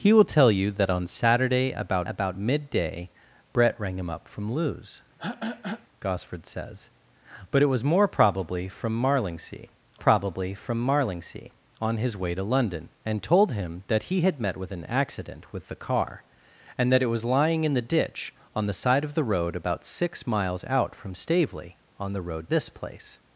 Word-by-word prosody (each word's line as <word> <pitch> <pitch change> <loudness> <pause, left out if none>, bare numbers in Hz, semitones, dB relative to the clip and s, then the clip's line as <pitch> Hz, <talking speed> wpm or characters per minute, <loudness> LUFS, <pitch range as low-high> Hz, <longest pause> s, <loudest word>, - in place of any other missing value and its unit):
"He 210 +1 +7
will 215 -2 +10
tell 140 -5 +7
you 100 -1 +2
that 100 -1 +1
on 90 -1 +1
Saturday 125 +6 +3
about 90 -2 -2
about 95 +1 -3
midday 100 - -1 0.5
Brett 120 -2 +4
rang 95 -2 -4
him 90 -2 -5
up - - -9
from 105 +2 -6
Lewes, 155 0 -4 1.0
Gosford 90 -3 -5
says, - - -9 0.6
but 140 - +5
it 145 - +5
was 125 -2 0
more 185 +8 +5
probably 95 - +2
from 115 +4 -4
Marlingsea 120 - -1 0.3
probably 95 0 +2
from 120 +3 -3
Marlingsea, 130 - -1 0.3
on 110 0 0
his 115 -1 -1
way 90 -2 -3
to 95 - -3
London 100 - 0
and 110 -3 -3
told 185 - +5
him 90 -3 -5
that 110 -1 +1
he 185 0 0
had 175 -6 +2
met 100 -4 -1
with 95 -1 -7
an 90 -4 -8
accident - - -3
with - - -9
the - - -8
car, - - -2 0.6
and 125 0 +3
that 130 0 +6
it 125 - +2
was 115 0 -1
lying 155 +6 +3
in 150 -2 +2
the 125 - +2
ditch 160 +8 -1 0.2
on 105 -1 -1
the 100 - -1
side 130 +3 +4
of 145 -1 -6
the 155 - +2
road 85 -7 0
about - - -3
six 175 0 -1
miles 95 -5 -1
out 130 -1 +1
from 95 -7 -11
Staveley 145 - -1 0.2
on 100 0 -5
the 100 -2 -4
road 80 -2 -7
this - - +1
place. - - -12
110 Hz, 180 wpm, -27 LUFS, 95-135 Hz, 1.0 s, will